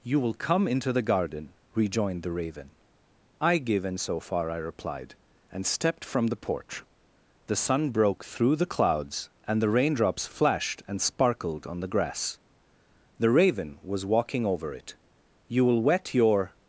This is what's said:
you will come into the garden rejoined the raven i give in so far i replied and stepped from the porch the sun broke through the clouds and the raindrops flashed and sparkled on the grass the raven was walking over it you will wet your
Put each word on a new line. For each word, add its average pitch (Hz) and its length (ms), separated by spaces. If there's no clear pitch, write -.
you 131 160
will 120 140
come 185 340
into 127 240
the 120 120
garden 82 500
rejoined 101 480
the 87 80
raven 82 400
i 170 160
give 110 260
in 92 140
so 85 240
far 85 280
i 82 60
replied 78 600
and 95 140
stepped - 400
from 117 220
the 110 100
porch - 460
the 104 100
sun 143 320
broke 107 340
through 127 320
the 170 160
clouds 78 580
and 110 180
the 107 80
raindrops 117 560
flashed - 600
and 101 140
sparkled 92 680
on 87 140
the 92 100
grass - 480
the 113 120
raven 120 520
was 98 240
walking 113 400
over 80 260
it - 240
you 123 180
will 120 160
wet 160 320
your 107 400